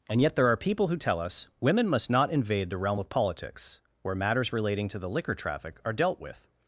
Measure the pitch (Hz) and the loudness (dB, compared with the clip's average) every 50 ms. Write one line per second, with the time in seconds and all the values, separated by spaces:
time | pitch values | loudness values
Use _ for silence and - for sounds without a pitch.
0 | _ - 107 120 135 156 - 151 127 120 117 - - 185 208 202 208 156 175 160 | _ 0 2 4 4 4 4 4 4 4 2 2 0 -2 0 0 0 0 0 -2
1 | - 123 92 85 85 90 - - - - _ _ 117 131 180 233 240 202 151 110 | 0 -2 -2 0 -2 -4 -4 -6 -8 -12 _ _ 2 2 4 4 2 2 2 0
2 | - - 123 127 143 - 170 143 117 104 107 101 95 90 98 90 95 101 104 101 | 2 2 4 4 4 4 2 0 2 2 0 0 0 -2 -2 -2 0 0 0 0
3 | 95 - - 131 110 95 85 - - 58 - - - - - - _ _ _ _ | -4 -2 0 0 0 0 0 -4 -10 -10 -10 -10 -10 -10 -10 -16 _ _ _ _
4 | _ 95 95 95 98 104 117 127 123 - - 113 107 104 101 101 104 98 - 104 | _ -4 -2 0 0 0 2 0 0 0 -2 -2 0 0 0 0 -2 -4 -4 -6
5 | 90 90 104 160 - - 110 - - 85 73 73 - 82 - - _ 113 110 110 | -6 -4 -4 -4 -4 -4 -6 -4 -4 -6 -6 -6 -8 -12 -14 -8 _ -6 -2 0
6 | 160 185 - - 76 71 - - _ _ _ _ _ | 0 0 -2 -4 -10 -14 -14 -16 _ _ _ _ _